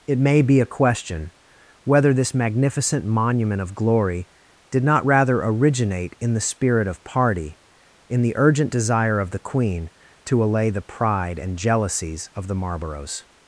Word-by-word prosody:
It 140 -2 0
may 140 +3 +5
be 135 -1 +5
a 125 - +3
question, 100 - -1 0.5
whether 145 0 +5
this 130 -1 0
magnificent 130 +3 0
monument 110 -2 0
of 95 +1 -8
glory 105 -5 0 0.4
did 130 -1 0
not 150 -1 +3
rather 135 -3 +4
originate 110 -6 0
in 120 0 -1
the 110 - -1
spirit 115 -1 +1
of 90 -1 -8
party, 95 -12 -2 0.5
in 125 0 0
the 115 -2 +1
urgent 150 0 +3
desire 115 -3 +1
of 95 -2 -4
the 100 - -6
queen 95 -10 -3 0.3
to 120 -3 +1
allay 110 +1 +1
the 100 -1 -4
pride 95 -5 -3
and 90 +1 -7
jealousies 90 -6 -2
of 100 -2 -9
the 100 - -5
Marlboroughs. 85 -6 -7
110 Hz, 160 wpm, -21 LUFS, 95-130 Hz, 0.5 s, may